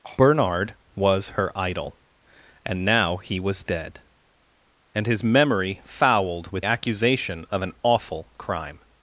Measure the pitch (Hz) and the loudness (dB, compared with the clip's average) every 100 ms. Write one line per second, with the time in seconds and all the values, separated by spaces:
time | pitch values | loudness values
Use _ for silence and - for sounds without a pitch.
0 | - - 131 151 98 87 104 - _ - | -10 4 4 6 2 0 -4 -8 _ 0
1 | 98 95 - - 95 98 92 87 76 - | 2 2 0 -4 -4 -2 -4 -4 -8 -12
2 | _ _ _ - - _ - 92 95 113 | _ _ _ -20 -20 _ -6 -2 2 2
3 | 90 90 - 92 95 95 - 85 78 - | 2 -2 -4 -4 -2 -4 -4 -4 -6 -16
4 | _ _ _ _ _ _ _ _ _ 107 | _ _ _ _ _ _ _ _ _ -4
5 | 107 110 117 127 147 104 92 98 - - | -2 0 4 4 4 2 -2 -6 -12 2
6 | 135 110 95 85 85 95 101 117 123 104 | 4 4 2 -4 -6 -6 -2 -2 -2 0
7 | 117 131 - 85 82 98 95 - 120 117 | 2 0 -4 -10 -6 -4 -4 -2 0 0
8 | - 80 - - - 87 73 78 _ _ | -2 -10 -12 -14 -6 -6 -6 -14 _ _